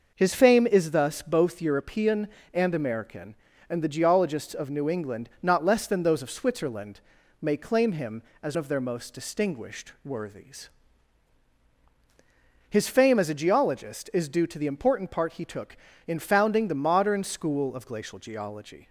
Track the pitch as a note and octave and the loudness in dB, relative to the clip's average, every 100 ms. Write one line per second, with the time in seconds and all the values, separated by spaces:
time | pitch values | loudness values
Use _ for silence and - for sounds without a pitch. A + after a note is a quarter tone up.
0 | _ _ F#3+ - B3+ A#3+ A#3 G3 D#3+ D#3 | _ _ 0 6 8 8 6 4 4 2
1 | D3 - - D#3+ F3 - D#3+ C#3 - A3 | 2 -2 0 2 2 0 -2 -2 -2 -2
2 | G#3+ G#3+ G#3 - _ F3 F3+ E3+ C#3+ A2+ | 0 0 -4 -12 _ -2 0 0 -2 -4
3 | G#2 G2+ F#2 A2 _ _ _ E3+ D3+ D3 | -8 -16 -18 -20 _ _ _ -4 -2 2
4 | E3 F#3 E3+ D3+ - - C#3 D3 D3 F3+ | 4 6 4 -2 -6 -8 -6 -2 -2 -2
5 | C#3 A2+ A#2 _ F3 F3 E3 A3 - F#3+ | -4 -8 -10 _ 0 2 2 0 0 0
6 | E3+ D#3 B2+ - B3+ A#3+ D3 A2 G#2 G2+ | 2 0 -2 -4 -4 -2 -8 -8 -12 -16
7 | _ _ _ _ D#3 D3 - A3+ A#3 D#3+ | _ _ _ _ -4 -4 -2 0 0 -2
8 | A#2+ A2 _ _ D3+ E3 C#3 C#3+ B2+ A#2+ | -6 -10 _ _ -6 -6 -2 -2 -2 -6
9 | - - - - G#3 C3 G2 - - _ | -10 -14 -10 -4 -4 -4 -12 -14 -18 _
10 | C#3+ B2 G#2 G2 C3 - - _ _ _ | -10 -8 -8 -12 -20 -20 -20 _ _ _
11 | _ _ _ _ _ _ _ _ _ _ | _ _ _ _ _ _ _ _ _ _
12 | _ _ _ _ _ _ _ G#3 - - | _ _ _ _ _ _ _ 0 2 4
13 | C4+ A#3+ D#3 D3 E3 A#3 A#3+ C3 G#2+ - | 6 4 2 0 2 4 2 -2 -8 -14
14 | - F#3 D3+ E3+ E3 D#3 D3 C#3 B3 A#3 | -4 -4 0 -2 -2 -2 -6 0 0 0
15 | F#3 - E3 - E3 C#3 G#2+ - - - | -4 -4 -4 -6 -10 -10 -12 -18 -20 -18
16 | - E3 - G3+ A3 A3 G#3+ C#3+ D3+ F3+ | -8 -6 2 4 4 2 0 0 2 4
17 | G3+ G3+ F#3+ - D#3+ C#3+ C3+ B2+ - A2 | 2 0 -4 -4 -2 -2 -2 -6 -10 -10
18 | G#2 G2 A2+ G#2+ G#2 G#2 G2+ D2+ - | -10 -14 -12 -8 -8 -10 -16 -20 -20